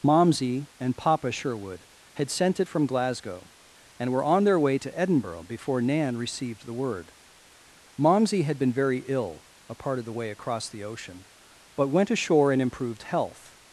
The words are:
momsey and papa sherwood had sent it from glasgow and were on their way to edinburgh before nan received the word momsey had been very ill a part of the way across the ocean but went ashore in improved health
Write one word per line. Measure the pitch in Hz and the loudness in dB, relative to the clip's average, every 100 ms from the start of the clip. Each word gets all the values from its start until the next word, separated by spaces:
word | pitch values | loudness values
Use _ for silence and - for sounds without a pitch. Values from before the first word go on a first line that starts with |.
momsey | 139 156 175 147 131 127 143 - | 6 6 6 4 -2 -4 -8 -6
and | 127 123 | -4 -2
papa | 165 156 131 | 0 0 -2
sherwood | - 143 113 98 90 - - - | -4 -6 -6 -10 -14 -18 -20 -16
had | - 139 | -6 -6
sent | - 185 185 | 0 0 0
it | 180 | -2
from | 165 139 | 0 0
glasgow | 127 127 120 110 90 - - - - - - | 0 -2 -4 -10 -14 -16 -20 -20 -20 -20 -6
and | 123 | -2
were | 127 | 0
on | 139 185 | 4 4
their | 202 185 | 6 4
way | 143 135 | 4 2
to | 135 160 | -2 -4
edinburgh | 185 156 101 82 | 2 2 0 -12
before | 85 117 - 127 | -10 -8 -2 0
nan | 120 151 143 117 | 0 0 -2 -4
received | 117 - 127 107 | -8 -8 -10 -10
the | - | -12
word | 117 135 95 82 - - - - - - - - - | -6 -6 -6 -10 -20 -20 -20 -20 -20 -20 -20 -16 2
momsey | 156 196 220 196 | 4 4 4 2
had | 147 139 | -2 2
been | 131 | 0
very | 120 135 127 123 | 2 0 0 -2
ill | 135 101 76 - - - | -4 -4 -8 -20 -20 -16
a | |
part | 113 143 131 | -10 -6 -6
of | |
the | 113 | -6
way | 113 113 | -8 -8
across | 104 - 113 - | -8 -6 -6 -8
the | 110 | -12
ocean | 101 113 - 90 98 - - - - | -12 -12 -14 -18 -20 -20 -20 -20 -12
but | - 139 | 0 2
went | 160 202 | 4 4
ashore | 220 - 160 139 | 0 4 6 6
in | 131 | 4
improved | 127 - 123 110 | 0 -2 -6 -6
health | - 170 98 - - - - | -4 -2 -2 -8 -20 -20 -20